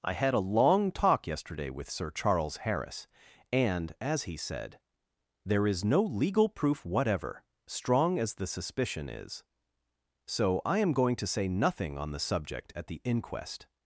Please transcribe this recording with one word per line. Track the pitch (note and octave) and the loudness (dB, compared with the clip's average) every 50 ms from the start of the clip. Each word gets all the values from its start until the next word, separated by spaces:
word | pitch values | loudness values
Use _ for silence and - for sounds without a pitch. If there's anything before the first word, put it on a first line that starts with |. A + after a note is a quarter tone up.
| - | -2
I | F#2+ F#2 | -4 -2
had | - C3 C3+ B2 | 0 0 2 2
a | A2 | 2
long | F#2+ F#2+ G#2 A2 B2 D3 F3+ G3+ G#3 F#3+ | 0 2 4 6 6 6 6 6 2 0
talk | - - - G3 D#3+ - - | 0 2 4 4 4 2 0
yesterday | - D2+ - - - D#2+ D#2 D2 C2+ | -4 -6 -6 -6 -10 -6 -6 -6 -6
with | C2 C2+ C#2+ - | -6 -8 -10 -10
Sir | - - F#2 D#2 | -6 -6 -6 -6
Charles | - - - G#2+ F#2+ E2+ D#2 D2+ - | -6 0 2 2 4 4 2 -2 -6
Harris, | - - A2 G2+ D#2 G#1+ - - - - _ _ _ - - - _ _ _ | -6 -4 -2 -2 -2 -4 -6 -10 -16 -16 _ _ _ -20 -20 -20 _ _ _
and, | - C3 B2+ G#2+ F#2 F2 E2 D#2+ - _ | 0 2 2 2 2 0 -2 -6 -8 _
as | - C#3 D#3 C#3+ - | -4 -4 -4 -4 -4
he | - E2+ | -6 -8
said, | - - - D2+ A#1+ A1 A1+ - - _ _ _ _ _ _ _ _ _ _ _ _ _ | -8 -8 -6 -6 -6 -8 -10 -12 -18 _ _ _ _ _ _ _ _ _ _ _ _ _
there | F#2+ G#2 G#2 G#2 | 0 2 4 4
is | G#2 G2 F2 F#2+ | 2 2 2 2
no | G#2 C3 F3+ | 2 4 4
legal | A3+ G3 B2 G2+ B2+ G3 F#3+ G#3+ G#3+ G#3 | 2 2 0 0 0 2 4 4 4 4
proof | _ - - C#3+ D3 - - | _ 0 2 2 2 0 -2
whatever, | F2 F2 A2+ C3+ A#2 G2+ F2+ - A#1+ - - _ _ _ _ _ | -2 0 0 2 2 0 0 -2 -6 -8 -10 _ _ _ _ _
strong | - - - - - B2 C3 D#3 F3 F#3 | -10 -10 -6 0 2 4 4 4 2 2
as | D3+ A2+ G#2+ - | 0 -2 -4 -4
the | - G2 | -6 -6
suspicion | F2 - F#2 F2 - - - B2+ - - D#2+ D2 C2 | -6 -4 -6 -8 -4 -2 -2 -2 -2 -2 -6 -6 -6
is; | A1+ G#1+ G1+ - - - _ _ _ _ _ _ _ _ _ _ _ _ _ _ _ _ _ | -8 -10 -10 -12 -14 -16 _ _ _ _ _ _ _ _ _ _ _ _ _ _ _ _ _
so | - - - A2+ F#2+ F#2 F2+ - | -8 -2 0 2 2 2 0 0
I | A2+ E3+ G#3+ | 0 0 2
am | G#3+ F3+ C#3 | 2 2 4
going | C3+ B2+ B2 B2 | 4 4 2 2
to | - G#2+ | 0 -2
say | F#2+ - A2 G2 | -4 -2 0 0
nothing | F#2 F#2 F#2+ B2+ F3+ - - F#2 D2+ C#2+ C#2 | 0 2 2 2 0 0 -2 -6 -6 -4 -6
on | D2 D2+ | -6 -6
the | D2 C#2+ | -4 -6
subject | - - G2 F2 D2 - C2+ A#1+ - - - | -2 -2 -2 -2 -2 -4 -10 -10 -10 -10 -12
at | - - | -12 -10
the | - E2 D#2+ _ | -8 -10 -6 _
inquest. | B2 A#2+ A#2 - - - A1 - - - - - _ _ _ _ | -2 -2 -2 -2 -4 -8 -10 -8 -10 -14 -14 -16 _ _ _ _